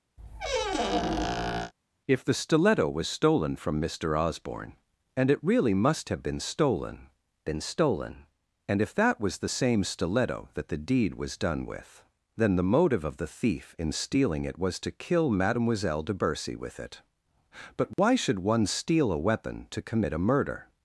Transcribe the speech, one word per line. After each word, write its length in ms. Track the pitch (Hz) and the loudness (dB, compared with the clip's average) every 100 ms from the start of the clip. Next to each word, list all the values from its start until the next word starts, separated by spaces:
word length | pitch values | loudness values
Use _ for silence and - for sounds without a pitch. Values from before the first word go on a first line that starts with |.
| _ - - - 740 508 427 320 226 - - 330 58 58 58 58 58 _ _ _ - | _ -20 -16 -10 -2 -2 0 -2 0 -2 -2 -2 -2 -4 -4 -6 -8 _ _ _ -2
If 160 | 127 | 0
the 120 | - | 2
stiletto 520 | 123 - 160 196 202 78 | -2 2 4 4 4 0
was 220 | 73 82 | -2 -4
stolen 480 | - 156 147 73 67 | 2 2 2 0 -2
from 240 | - 76 | -2 0
Mister 340 | 78 - 82 | -2 -2 -2
Osborne 600 | 78 82 80 - 55 53 - _ _ _ - | 0 0 -2 -10 -10 -12 -18 _ _ _ 0
and 140 | 131 | 2
it 80 | 147 | 2
really 320 | 156 240 135 | 2 2 4
must 380 | 95 120 160 - | 4 2 0 -4
have 120 | 80 | -4
been 160 | 73 71 | -2 -4
stolen 720 | - - 147 90 57 62 - _ _ _ | -6 0 2 2 -4 -10 -18 _ _ _
been 140 | - 78 | -6 -4
stolen 640 | - - 156 80 58 67 - _ _ _ - | -4 0 2 0 -6 -12 -20 _ _ _ -2
and 120 | 101 | 0
if 140 | 107 | 0
that 260 | - 233 - | 2 2 2
was 200 | 101 - | -2 -2
the 100 | 98 | -6
same 380 | - 131 113 90 | 0 2 2 0
stiletto 640 | - 85 113 101 57 53 | -2 0 0 0 -4 -8
that 140 | - - | -10 -6
the 100 | 78 | -6
deed 360 | 78 131 98 | 0 2 2
was 240 | 62 73 - | -2 -8 -2
done 280 | 92 71 58 | -2 -2 -4
with, 380 | 50 - - _ _ _ - | -10 -14 -20 _ _ _ 0
then, 200 | 110 90 | 2 4
the 180 | 92 | 4
motive 320 | 127 175 110 76 | 4 4 2 -2
of 100 | 69 | -6
the 120 | 78 | -8
thief 460 | - 120 73 - - | 0 0 0 -6 -4
in 160 | 80 | -4
stealing 500 | - - 139 127 76 | -2 -2 0 2 0
it 140 | 69 - | -4 -2
was 220 | 92 - | -4 -2
to 200 | - - | -8 -8
kill 300 | - 175 156 | 0 2 4
Mademoiselle 720 | 98 95 120 117 110 92 76 | 2 2 2 0 0 0 -2
de 120 | 78 | -4
Bercy 440 | 98 92 71 - 58 | 0 0 -2 -6 -8
with 200 | 60 - | -10 -10
it. 220 | 58 - _ _ _ _ _ - - - | -14 -14 _ _ _ _ _ -20 -14 -4
But 120 | 131 | -2
why 260 | - 208 254 | 2 4 4
should 240 | - 101 | 2 0
one 260 | 92 113 107 | 2 2 2
steal 480 | - - 165 123 | 0 0 2 4
a 40 | 78 | 2
weapon 500 | 87 110 64 57 60 | 2 0 -2 -10 -8
to 120 | - | -10
commit 300 | - 113 82 | -2 0 0
a 60 | 76 | 0
murder? 500 | 98 139 85 58 - _ | 2 2 0 -6 -12 _